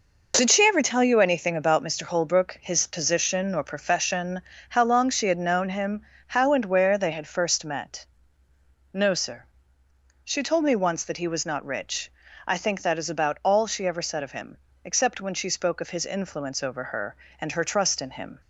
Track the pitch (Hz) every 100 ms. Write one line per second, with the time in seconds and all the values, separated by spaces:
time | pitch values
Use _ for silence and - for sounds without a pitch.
0 | _ _ _ - 247 - 427 370 254 247
1 | 247 233 180 170 175 165 156 156 160 -
2 | 156 175 156 180 185 - - 170 - -
3 | 151 170 - 185 196 175 135 147 - 170
4 | - 185 175 180 - - - 240 233 240
5 | 262 - 202 175 175 180 190 196 196 208
6 | - - _ 247 269 285 196 185 190 202
7 | 185 160 156 - 175 - 151 139 - -
8 | - _ _ _ _ _ _ _ _ 190
9 | 202 175 - 120 _ _ _ _ _ _
10 | _ _ - 285 254 330 302 226 180 165
11 | - 170 175 160 165 147 139 120 - -
12 | - _ - - - 185 220 190 180 160
13 | 156 160 147 147 190 202 220 - 185 170
14 | 160 156 139 120 - - _ _ - -
15 | 254 - 196 180 190 - 180 165 175 175
16 | - 196 180 156 139 135 135 123 127 113
17 | 101 - - - 156 170 160 208 185 -
18 | 135 - - -